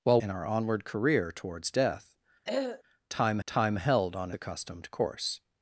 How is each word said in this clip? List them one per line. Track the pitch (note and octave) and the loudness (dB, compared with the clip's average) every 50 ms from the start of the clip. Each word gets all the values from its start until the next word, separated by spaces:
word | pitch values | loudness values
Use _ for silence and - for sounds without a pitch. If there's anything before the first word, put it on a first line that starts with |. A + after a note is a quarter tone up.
| _ | _
While | B2+ A#2+ A#2 | 6 6 6
in | G#2+ G2+ | 4 2
our | F#2+ F#2 E2 | -4 -4 -2
onward | - G#2+ A2 A2+ A2 A2 G#2+ - | 0 0 0 2 2 0 0 -2
career | - - G#2 A2+ D3 D#3 A#2 F2 E2+ | -4 -4 0 2 4 4 4 2 0
towards | - - - F#2 E2+ E2+ E2 - | -6 -8 -8 -8 -8 -6 -8 -2
death, | - B2+ C3+ A2 D#2 - - _ _ _ _ _ _ _ _ - A#3+ C4+ C4+ B3 A#3 - _ _ _ _ _ _ | 0 2 2 2 0 -4 -12 _ _ _ _ _ _ _ _ -2 -2 -2 -2 -2 -6 -10 _ _ _ _ _ _
time | - - B2 A2 G#2+ G#2 - | 0 0 2 2 2 0 -4
time | - - B2+ A2 G#2+ G#2 | 0 0 2 2 2 0
held | G2+ - C#3 C3+ A2+ F#2+ F2+ F#2 | 0 2 4 4 4 2 0 -2
on | F#2+ F#2 F2+ | -6 -6 -6
accustomed | F2 F2 - G2 E2+ - - - F2 E2+ E2+ - | -6 -8 -8 -8 -8 -8 -10 -10 -12 -12 -12 -12
course. | - - A#2 - - - - - - - _ _ _ _ | -2 -2 -2 -2 -2 -6 -8 -8 -8 -8 _ _ _ _